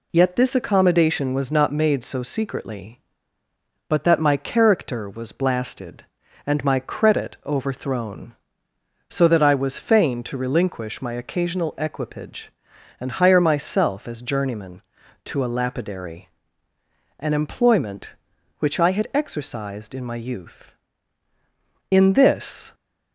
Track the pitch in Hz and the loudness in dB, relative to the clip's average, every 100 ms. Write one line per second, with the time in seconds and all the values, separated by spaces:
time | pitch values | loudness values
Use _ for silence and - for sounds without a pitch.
0 | _ 165 180 - 254 254 - 196 185 170 | _ 2 4 4 2 2 2 4 4 4
1 | 160 - 135 135 131 151 147 151 156 139 | 2 2 -2 -2 0 2 2 2 0 0
2 | - 131 123 - 214 117 - 101 98 123 | -2 -6 -4 -4 -4 -6 -8 -12 -12 -20
3 | _ _ _ _ _ _ _ _ _ 202 | _ _ _ _ _ _ _ _ _ 0
4 | 175 170 156 143 - 233 226 190 - 120 | 4 4 4 0 0 4 4 4 -2 -8
5 | 101 107 113 - 135 127 127 - 87 90 | -6 -10 -12 -2 0 0 -4 -8 -12 -14
6 | - _ _ _ - 147 143 131 - - | -20 _ _ _ -4 0 2 0 -2 2
7 | 214 202 107 - - 143 139 131 143 127 | 2 2 -2 -10 -4 -2 -2 -6 -4 -4
8 | 113 101 120 _ _ _ _ _ _ _ | -4 -10 -14 _ _ _ _ _ _ _
9 | _ - 170 160 147 139 135 - - 220 | _ 2 4 6 4 2 -2 -6 2 2
10 | 156 120 117 131 127 151 180 - 107 - | 4 -2 -8 -6 0 2 0 -2 -8 -6
11 | 123 120 - 175 175 180 160 - 156 - | -6 -6 -6 -4 -2 -2 -4 -4 -6 -6
12 | 123 - 98 - - _ _ - - _ | -8 -8 -12 -14 -18 _ _ -20 -20 _
13 | 131 - 180 185 170 147 - 202 147 98 | -8 2 4 6 4 0 0 0 0 -2
14 | - 117 123 139 135 110 95 90 _ _ | -10 -10 -4 -2 -2 -4 -10 -14 _ _
15 | - _ - 139 123 120 123 - 104 95 | -20 _ -6 -4 -2 -2 -2 -4 -8 -8
16 | 90 82 - _ _ _ _ _ _ _ | -8 -12 -18 _ _ _ _ _ _ _
17 | _ _ 151 151 151 - 240 214 110 101 | _ _ -2 -2 -4 2 4 4 0 -6
18 | - - _ _ _ _ 147 - 175 196 | -12 -14 _ _ _ _ -2 2 2 2
19 | 214 285 302 - - 117 104 104 107 131 | -2 -2 -2 -8 -8 -8 -8 -10 -10 -8
20 | 123 117 117 110 85 - - _ _ _ | -6 -6 -6 -8 -10 -20 -20 _ _ _
21 | _ _ _ _ _ _ _ _ _ 190 | _ _ _ _ _ _ _ _ _ 4
22 | 190 196 240 104 - - - _ _ _ | 6 6 6 4 -6 -12 -16 _ _ _
23 | _ | _